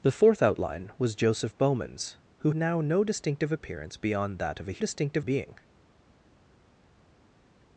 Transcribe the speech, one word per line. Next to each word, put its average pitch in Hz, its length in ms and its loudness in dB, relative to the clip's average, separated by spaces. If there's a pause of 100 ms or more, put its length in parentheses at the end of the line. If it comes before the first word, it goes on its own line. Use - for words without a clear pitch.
The 139 80 4
fourth 214 300 6
outline 90 560 0
was 120 160 0
Joseph 110 460 0
Bowman's, 101 580 -2 (220)
who 156 140 2
now 165 260 0
no 160 240 2
distinctive 156 480 -2
appearance 85 460 -8
beyond 101 400 -2
that 82 220 -4
of 85 80 -8
a 95 120 -8
distinctive 156 480 -4
being. 131 320 -4 (2250)